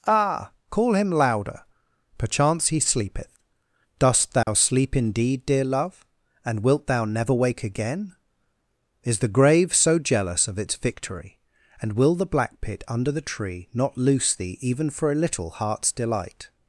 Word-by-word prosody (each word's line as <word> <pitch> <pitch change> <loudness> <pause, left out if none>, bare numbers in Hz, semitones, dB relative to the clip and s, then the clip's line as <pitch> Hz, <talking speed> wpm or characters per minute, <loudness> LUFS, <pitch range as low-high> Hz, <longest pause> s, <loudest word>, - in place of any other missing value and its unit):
"Ah, 210 -2 +1 0.2
call 220 +1 +2
Him 200 -1 +1
louder; 125 -10 0 0.5
perchance 150 +7 +2
He 160 0 -1
sleepeth! 120 -8 -1 0.6
"Dost 130 -4 +4
Thou 115 -4 +1
sleep 130 +6 +4
indeed, 125 +2 -1
dear 135 -2 +1
love; 135 +8 -4 0.4
and 110 -3 -5
wilt 140 +3 +2
Thou 120 -4 0
never 115 +4 -1
wake 125 -1 -1
again? 115 - -6 0.9
Is 115 -4 -1
the 125 - 0
grave 150 - +5
so 165 +1 +6
jealous 95 - +1
of 105 -3 -10
its 105 -3 -3
victory; - - -8 0.4
and 110 -2 -6
will 135 +9 +4
the 195 +2 -2
black 150 -4 -3
pit 105 -3 -10
under 125 +5 -2
the 160 +2 -5
tree 95 -10 -8
not 130 +1 -2
loose 135 0 +3
Thee 90 -2 -9
even 130 +5 -2
for 150 +1 -2
a 150 - -1
little, 90 - -3
heart's 105 +5 -1
delight?" 115 -7 -6
130 Hz, 160 wpm, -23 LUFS, 110-150 Hz, 0.9 s, so